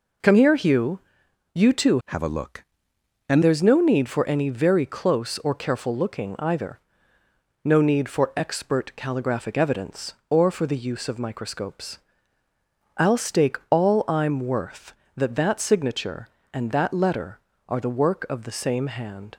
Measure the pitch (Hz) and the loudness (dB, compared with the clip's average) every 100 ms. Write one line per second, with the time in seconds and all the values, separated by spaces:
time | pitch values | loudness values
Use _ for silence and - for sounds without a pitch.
0 | _ _ 196 202 277 302 170 131 117 190 | _ _ 6 8 6 4 2 2 0 -6
1 | _ _ _ _ _ 165 226 254 277 139 | _ _ _ _ _ 2 2 4 2 2
2 | - 87 80 78 64 - _ _ _ _ | -2 -4 -4 -4 -8 -16 _ _ _ _
3 | _ _ - 139 165 156 190 294 339 175 | _ _ 0 4 4 4 4 6 4 4
4 | 123 - - 147 143 120 160 185 135 - | 2 -2 0 0 -2 0 0 2 -2 -2
5 | 190 127 120 - 147 135 - 123 123 120 | -2 0 -4 -4 -4 -4 -4 -4 -4 -4
6 | 196 - 101 - 156 170 98 - _ _ | -4 -4 -8 -6 -4 -2 -6 -12 _ _
7 | _ _ _ _ _ _ 147 156 151 143 | _ _ _ _ _ _ 2 4 4 2
8 | 135 - 135 - 160 - - 135 - - | 0 0 0 0 -6 -8 -4 -4 -4 -10
9 | 131 127 127 117 - 135 156 107 98 - | -6 -4 -2 -4 -4 -2 0 -2 -6 -10
10 | - - _ 156 180 - 156 139 123 120 | -14 -16 _ 2 2 0 -4 -2 -4 -6
11 | - 117 117 - 107 - 98 - - - | -8 -6 -8 -8 -12 -8 -10 -10 -16 -16
12 | _ _ _ _ _ _ _ _ _ - | _ _ _ _ _ _ _ _ _ 0
13 | 170 240 - 175 143 - _ 160 190 214 | 2 2 0 2 2 0 _ 2 4 2
14 | - 156 151 139 123 123 85 - - _ | 0 0 0 -2 -2 -2 -4 -14 -20 _
15 | _ - 131 117 170 - - 202 135 - | _ -4 -2 0 0 -2 0 2 2 -4
16 | 101 - 117 _ _ 131 117 139 170 180 | -8 -10 -14 _ _ -6 -2 0 0 0
17 | 185 160 87 - _ _ _ 123 123 123 | 0 0 -8 -14 _ _ _ -4 -4 0
18 | 151 185 - 131 113 - 139 123 139 120 | 0 0 -6 -8 -8 -6 -4 -2 -4 -8
19 | 110 98 101 | -10 -12 -16